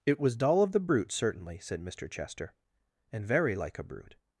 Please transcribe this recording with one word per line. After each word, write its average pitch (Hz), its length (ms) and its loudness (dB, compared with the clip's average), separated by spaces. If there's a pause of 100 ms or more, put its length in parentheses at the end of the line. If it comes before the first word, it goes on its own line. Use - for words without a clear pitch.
'It 143 160 4
was 135 160 2
dull 147 280 6
of 196 80 2
the 208 80 2
brute, 165 320 2
certainly,' 87 480 -2
said - 200 -6
Mister 87 280 -8
Chester, - 480 -8 (560)
'and 107 120 -6
very 127 300 2
like 85 240 -6
a 76 60 -8
brute. - 320 -14 (240)